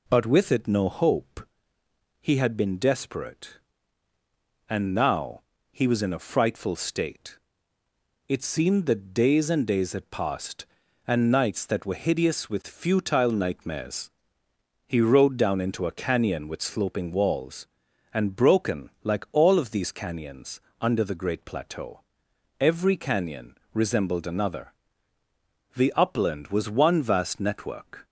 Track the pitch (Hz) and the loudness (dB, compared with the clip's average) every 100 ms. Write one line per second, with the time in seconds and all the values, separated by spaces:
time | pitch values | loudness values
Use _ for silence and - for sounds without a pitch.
0 | _ 123 113 151 - 123 - 101 95 - | _ 2 6 2 4 0 2 2 2 2
1 | 165 82 - - - _ _ _ _ _ | 2 2 -4 -18 -18 _ _ _ _ _
2 | _ _ - 135 123 113 101 92 131 131 | _ _ -2 0 0 0 -2 0 0 0
3 | - 82 62 - - - _ _ _ _ | -6 -10 -10 -14 -20 -20 _ _ _ _
4 | _ _ _ _ _ _ _ 107 98 95 | _ _ _ _ _ _ _ -4 -2 2
5 | 131 90 67 57 _ _ _ - 127 113 | 2 0 -4 -14 _ _ _ -2 0 0
6 | 101 85 - - 117 - 101 85 - - | -2 -6 -2 2 2 0 -6 -6 -6 -6
7 | 80 - - - _ _ _ _ _ _ | -6 -8 -20 -20 _ _ _ _ _ _
8 | _ _ _ 135 - 156 170 202 151 107 | _ _ _ -4 -2 0 2 2 2 0
9 | 98 95 123 151 151 160 107 98 90 98 | 0 2 4 4 2 -2 0 0 0 -6
10 | - - 82 69 - - - _ _ _ | -8 -6 -6 -6 -10 -16 -18 _ _ _
11 | - 120 117 131 120 - - 101 101 90 | -2 2 4 4 2 -2 -4 -4 -2 -4
12 | 165 165 165 151 - 101 - - 170 190 | -2 2 0 -2 -6 -6 -6 -6 0 0
13 | - 139 123 110 92 - - 76 64 - | 2 2 2 2 -2 -4 -8 -8 -8 -12
14 | - _ _ _ _ _ _ _ _ 123 | -14 _ _ _ _ _ _ _ _ 2
15 | 113 135 139 127 104 98 92 95 87 - | 6 6 6 4 0 2 -2 -2 -6 -4
16 | - 127 113 82 76 80 - 113 98 98 | -2 0 0 -2 -6 -8 -6 -4 -4 -4
17 | 87 90 101 73 65 - - _ _ _ | -4 0 0 0 -6 -16 -20 _ _ _
18 | _ 113 104 95 131 190 - 78 65 _ | _ -4 -4 4 4 6 2 -6 -10 _
19 | 104 104 - 151 170 190 117 107 90 - | -4 -4 0 4 4 4 0 -4 -4 -6
20 | 95 85 73 67 - - _ _ 117 113 | -8 -8 -10 -14 -16 -18 _ _ -2 0
21 | 101 85 92 82 - 73 - - 64 - | 0 -2 -2 -4 -8 -12 -10 -12 -12 -14
22 | _ _ _ _ _ _ 143 170 185 196 | _ _ _ _ _ _ 0 2 0 0
23 | - 107 85 69 60 _ _ 113 110 117 | 0 -2 -2 -8 -14 _ _ -2 2 2
24 | 92 90 85 90 101 78 - _ _ _ | 0 -2 -2 -2 -4 -4 -12 _ _ _
25 | _ _ _ _ _ _ _ 123 131 - | _ _ _ _ _ _ _ 0 0 2
26 | 185 123 92 76 73 104 101 110 156 175 | 0 0 -2 -2 -2 -2 0 2 4 2
27 | 117 95 90 - 101 104 - 58 - - | 2 0 0 -4 -4 -4 -10 -10 -14 -20
28 | - | -20